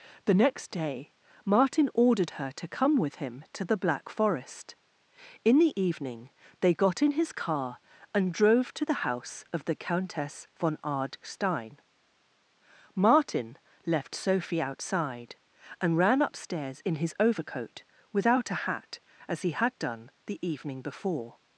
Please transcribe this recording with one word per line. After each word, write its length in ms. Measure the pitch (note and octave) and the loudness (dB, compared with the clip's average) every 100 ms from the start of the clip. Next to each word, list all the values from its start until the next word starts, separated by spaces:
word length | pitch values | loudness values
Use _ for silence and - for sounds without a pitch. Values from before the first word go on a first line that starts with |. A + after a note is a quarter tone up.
| - - | -20 -4
The 80 | - | 2
next 380 | F#3 C4 - - | 4 4 2 -10
day 420 | F3 D#3 C3+ - _ _ - | -6 -4 -6 -10 _ _ -10
Martin 460 | - G3+ C4 - C#4+ | 2 4 4 4 2
ordered 380 | - A#3+ G#3+ F3 | 4 4 4 0
her 200 | - C3+ | -2 -8
to 160 | - F3 | -6 -10
come 300 | - C4+ C#4+ | 0 2 4
with 180 | D3 | 2
him 280 | - C3 B2 - | -2 -8 -8 -14
to 120 | - | -10
the 120 | F3+ G#3 | -2 0
Black 320 | F3+ C#3+ - | 0 0 -4
Forest. 680 | - G#3+ D3 - - - - _ _ _ _ - - | -2 0 0 -6 -18 -20 -20 _ _ _ _ -20 0
In 120 | A3+ C#4 | 4 6
the 160 | E4 | 6
evening 540 | - F#3 D#3+ C3+ A#2 B2 _ - _ | 4 0 0 -6 -8 -14 _ -20 _
they 120 | F3+ | 2
got 280 | E3+ G3 - | 4 2 4
in 100 | D4 | 2
his 200 | C#4+ E4 | 2 -2
car 460 | - - D3+ B2+ B2 _ - - | -4 -4 -2 -2 -8 _ -20 -4
and 200 | G3+ F#3 | 0 0
drove 400 | E3+ G#3 A#3 B3 | 4 6 6 2
to 120 | - | -4
the 160 | D#4 C#4+ | -2 -2
house 420 | - B2 - - - | -2 -4 -8 -16 -8
of 120 | D#3+ | -6
the 100 | - | -4
Countess 720 | D3+ - F3 F#3+ - C#3+ - - _ | -6 -2 -2 -2 -6 -6 -8 -20 _
von 220 | E3 D3+ | -2 -2
Ard 340 | D3+ C#3 C3 - | -4 -4 -4 -8
stein. 560 | - - G3 D3 A2 - _ _ _ _ _ _ _ _ _ - - | -16 -4 -2 -2 -6 -18 _ _ _ _ _ _ _ _ _ -20 -10
Martin 600 | - G3+ D4 - D3 A2+ B2 _ _ - | 2 6 6 4 -4 -6 -14 _ _ -2
left 280 | D#3+ - | -2 -2
Sophie 460 | - G3 F#3+ - E3 | -6 -2 -2 -2 -4
outside, 760 | C3+ C3+ - F#3 D3 A#2+ A#2+ - _ _ - - | -4 -6 -4 -2 -2 -6 -14 -18 _ _ -20 -4
and 160 | E3 E3 | 0 4
ran 240 | F#3 C4+ | 4 4
upstairs 600 | D4 - - E3+ C3+ C3+ | 0 -4 -8 -6 -6 -6
in 160 | F#3+ D#3 | -4 -2
his 180 | D#3+ - | -2 2
overcoat 680 | A3 A3 D3+ C3 A2+ - _ _ _ | 0 0 -6 -8 -8 -12 _ _ _
without 380 | G#3 G#3+ B3 - | 0 2 2 0
a 160 | F3 - | -6 -4
hat 340 | C3+ _ - _ _ - | -6 _ -20 _ _ -8
as 160 | E3+ | -4
he 80 | F3+ | -4
had 260 | C#3+ A#3+ _ | 0 -2 _
done 320 | C#3+ A2+ A#2+ _ - | -6 -6 -14 _ -12
the 120 | G3+ | -6
evening 420 | F3+ C#3+ D3 C3 | -4 -4 -6 -8
before. 560 | C3 - G3 D#3 A#2 - _ | -10 -6 -4 -4 -6 -14 _